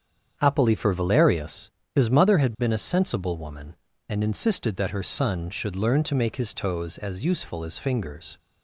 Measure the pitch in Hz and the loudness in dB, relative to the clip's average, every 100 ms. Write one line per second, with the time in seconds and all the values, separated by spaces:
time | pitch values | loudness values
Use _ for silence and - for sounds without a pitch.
0 | _ _ _ _ 147 143 117 110 107 87 | _ _ _ _ 2 4 4 4 2 2
1 | 90 117 160 85 76 - - _ _ - | 2 4 4 2 -4 -10 -14 _ _ 0
2 | 113 131 190 185 131 110 120 110 - 180 | 4 4 6 4 2 0 0 0 0 0
3 | 185 104 90 85 78 73 73 - _ _ | 0 -2 -2 -4 -6 -10 -12 -16 _ _
4 | - 104 107 107 233 - 113 95 95 98 | -6 -2 0 0 0 0 -2 -2 -4 -2
5 | - - 127 90 85 - 104 92 113 139 | -4 -2 -2 -2 -4 -4 -6 -2 0 2
6 | 151 135 117 - 123 - 98 87 85 - | 2 0 0 -2 -6 -2 -2 -2 -4 -6
7 | 101 95 147 180 - 85 80 - 135 127 | -6 -4 -2 -2 -4 -6 -6 -4 -2 -2
8 | 80 73 - - _ _ | -4 -10 -14 -20 _ _